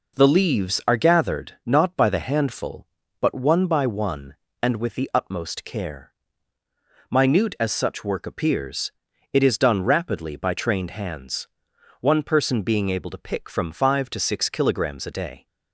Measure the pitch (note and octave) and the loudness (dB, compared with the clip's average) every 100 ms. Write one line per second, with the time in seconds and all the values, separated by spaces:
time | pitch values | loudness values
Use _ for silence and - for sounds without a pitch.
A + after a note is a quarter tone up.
0 | _ - C#3 E3+ F#3+ A#2 F#2 - - A#2+ | _ 4 6 6 2 0 -2 -2 0 4
1 | D#3+ E3+ A2 D2+ D2 - - C#3 F3+ - | 4 4 2 -4 -6 -12 0 2 2 2
2 | A2+ F2+ D#2+ D3+ C#3 - C#2+ - - _ | 2 2 0 0 -2 -4 -8 -8 -18 _
3 | _ _ - - C3 E3+ F#3 D#3 C3+ G2+ | _ _ -2 0 0 2 2 0 0 -2
4 | G#2 D2 C#2 - _ _ B2 A2 A#2 - | -4 -4 -10 -20 _ _ -2 0 -2 -4
5 | C3+ - _ F#2 E2+ - - A2+ F2 C#2 | -2 -2 _ -8 -6 -10 -8 -6 -6 -8
6 | C#2 _ _ _ _ _ _ _ _ _ | -18 _ _ _ _ _ _ _ _ _
7 | _ B2+ C3 D#3+ A3 - A2+ - C3 - | _ 2 4 4 2 -2 -4 0 -2 -2
8 | G#2 G2 F2+ - D#3 G2+ C2+ - - _ | -4 -4 -4 -4 -2 0 -4 -8 -10 _
9 | _ _ _ C#3 C3 A#2 B2+ G#2 F#2 D#3 | _ _ _ 4 4 4 2 4 2 0
10 | F3 F#2 D#2+ D2 F#2 F2+ - G2 F2 - | 0 -6 -6 -4 -2 -2 0 0 -2 -6
11 | F#2+ D2+ C2 - - _ _ _ _ _ | -8 -8 -8 -10 -10 _ _ _ _ _
12 | B2+ D#3 - D#3 - A#2+ F#2+ G#2+ G2 F#2 | 0 0 2 0 2 -2 2 0 2 -2
13 | E2+ E2 - G3 - - E2+ - C3+ C#3 | -4 -10 -6 -8 -4 -4 -4 0 0 0
14 | C3 - - G#2 - - C#3 F#2+ D#2 C#2 | -4 -6 -4 -4 -4 0 0 0 -4 -4
15 | - - E2 B1+ _ _ _ | -8 -8 -8 -10 _ _ _